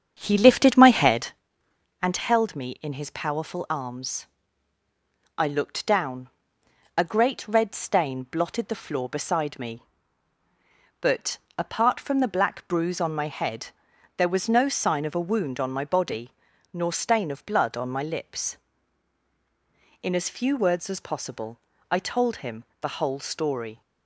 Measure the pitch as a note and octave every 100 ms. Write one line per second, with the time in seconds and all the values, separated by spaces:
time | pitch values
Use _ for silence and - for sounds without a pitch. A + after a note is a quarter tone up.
0 | _ - - G#3 A#3+ - C4+ B3+ B3+ A3
1 | C#3 A#2 - - _ _ _ _ _ _
2 | F#3 F3+ - A#3 A3 C#3+ B2+ B2 D3+ C3+
3 | D3 - D#3 D3 D#3+ F3+ - D3+ B2+ B2
4 | C3 - - _ _ _ _ _ _ _
5 | _ _ _ - D3+ C#3+ - - - G3+
6 | C#3+ B2+ B2+ _ _ _ _ _ _ -
7 | F3 G#3+ B3 - - A3 A3 - - F#3+
8 | D3 C3 B2+ D#3+ E3+ - G#3+ A3 - C#3+
9 | B2+ D3 - E3+ D3+ - A#2+ A#2 _ _
10 | _ _ _ _ _ _ _ _ _ _
11 | E3 C3 - - _ - - - A#3 -
12 | - C4+ B3+ F#3 F#3+ - _ E3+ E3+ F3
13 | E3 D#3 D3+ - C#3+ A2+ - _ _ _
14 | _ - F3+ F#3 - A#3 C#4 - G3 D3+
15 | D3+ E3+ F3 A3 D3+ B2+ C3 C3+ C#3+ F#3
16 | F3 A2+ A#2+ _ _ _ _ E3+ F3 E3
17 | - A3+ E3+ C#3 - G#3 A#2+ B2 B2+ C3
18 | D3+ D#3+ - - - - _ _ _ _
19 | _ _ _ _ _ _ _ _ _ _
20 | F#3 F3+ - - B3+ C#4 F#3 F3 - F#3+
21 | - C#3+ - A#2+ A2 A#2 _ _ _ F3+
22 | - B3 B3 - B2+ A2+ - _ C#3+ -
23 | D3 C#3 - - D#3 C3 A2+ A2+ _ _